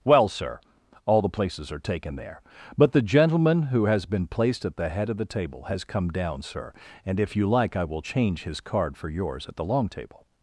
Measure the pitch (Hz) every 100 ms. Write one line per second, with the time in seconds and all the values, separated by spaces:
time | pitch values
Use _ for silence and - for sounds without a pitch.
0 | 127 147 104 - 64 58 _ _ _ -
1 | - 110 98 - 95 - 76 76 - 82
2 | - 69 - - _ - - - 120 147
3 | 104 139 160 165 160 170 147 123 104 107
4 | 85 98 87 - 117 123 92 78 82 87
5 | 104 107 107 110 82 65 - 95 - 104
6 | 87 87 87 71 - - - - - -
7 | 95 95 104 104 101 123 107 98 85 78
8 | - 135 110 82 90 78 - 107 80 69
9 | 82 80 90 69 - - 82 135 110 -
10 | 58 - _ _